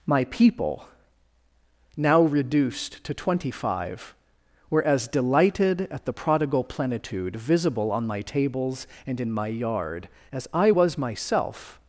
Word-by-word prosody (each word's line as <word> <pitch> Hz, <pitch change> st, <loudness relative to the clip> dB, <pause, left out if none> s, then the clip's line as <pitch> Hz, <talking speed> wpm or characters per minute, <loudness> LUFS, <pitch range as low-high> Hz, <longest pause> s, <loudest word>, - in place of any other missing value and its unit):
My 140 Hz, -4 st, +3 dB
people, 225 Hz, -, +2 dB, 1.1 s
now 150 Hz, +2 st, +5 dB
reduced 145 Hz, -4 st, 0 dB
to 145 Hz, -, -5 dB
twenty 175 Hz, -5 st, -2 dB
five, -, -, -5 dB, 0.6 s
were 155 Hz, 0 st, +3 dB
as 135 Hz, -6 st, +2 dB
delighted 180 Hz, -, +2 dB
at -, -, -10 dB
the -, -, -3 dB
prodigal 150 Hz, -4 st, +1 dB
plenitude 115 Hz, -8 st, -5 dB
visible 120 Hz, -3 st, 0 dB
on 115 Hz, 0 st, -1 dB
my 105 Hz, -2 st, -4 dB
tables 130 Hz, +2 st, -3 dB, 0.2 s
and 130 Hz, -1 st, -5 dB
in 115 Hz, -2 st, -3 dB
my 105 Hz, -1 st, -3 dB
yard, 110 Hz, -6 st, -4 dB, 0.2 s
as 130 Hz, -2 st, -7 dB
I 210 Hz, +6 st, +6 dB
was 175 Hz, -6 st, +4 dB
myself. 120 Hz, -8 st, -3 dB
135 Hz, 130 wpm, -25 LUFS, 115-155 Hz, 1.1 s, I